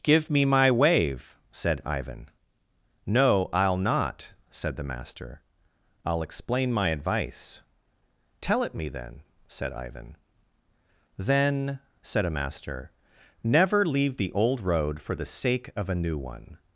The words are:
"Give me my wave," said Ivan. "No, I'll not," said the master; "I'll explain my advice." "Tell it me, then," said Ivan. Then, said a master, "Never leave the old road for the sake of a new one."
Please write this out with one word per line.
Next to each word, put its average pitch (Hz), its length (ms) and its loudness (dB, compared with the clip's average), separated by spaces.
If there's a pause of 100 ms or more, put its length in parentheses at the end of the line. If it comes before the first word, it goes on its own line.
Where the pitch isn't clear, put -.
"Give 156 260 4
me 143 160 4
my 135 260 6
wave," 117 640 2 (160)
said - 340 0
Ivan. 65 440 -6 (760)
"No, 110 480 4
I'll 92 240 2
not," 101 560 -2 (160)
said 76 260 -4
the 71 80 -6
master; 64 580 -10 (640)
"I'll 82 180 0
explain 127 500 -2
my 101 160 2
advice." 80 720 -4 (800)
"Tell 240 220 2
it - 100 -4
me, 78 160 -4
then," 62 320 -10 (260)
said - 260 -6
Ivan. 58 440 -12 (1000)
Then, 139 600 0 (220)
said - 240 0
a 85 60 0
master, 69 600 -6 (520)
"Never 185 420 4
leave 139 320 0
the 101 140 0
old 120 300 2
road 78 380 0
for - 140 -6
the 73 120 -4
sake - 500 -2
of 98 140 -4
a 92 60 0
new 85 220 0
one." 60 400 -10 (180)